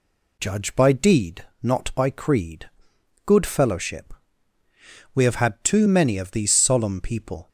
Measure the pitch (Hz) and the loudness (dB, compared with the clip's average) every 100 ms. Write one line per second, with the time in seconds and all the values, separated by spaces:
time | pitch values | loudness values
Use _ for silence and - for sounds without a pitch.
0 | _ _ _ _ 101 104 98 - 135 135 | _ _ _ _ -8 -8 -6 2 2 4
1 | 208 165 87 85 - _ 117 127 - - | 4 4 0 -12 -20 _ -4 -2 -4 -4
2 | 135 - - 131 82 80 - _ _ _ | -4 -4 -2 -2 -2 -14 -20 _ _ _
3 | _ _ - 208 - - 127 87 - 78 | _ _ 2 2 2 0 0 0 -8 -12
4 | _ - _ _ _ _ _ _ - - | _ -20 _ _ _ _ _ _ -20 -20
5 | _ - 123 - 117 - - 208 208 185 | _ 0 0 2 -4 -2 0 2 4 4
6 | 143 95 92 113 107 - - 127 107 92 | 2 -2 -6 -6 0 0 2 2 0 -4
7 | - 117 - 85 - | -6 -8 -8 -14 -12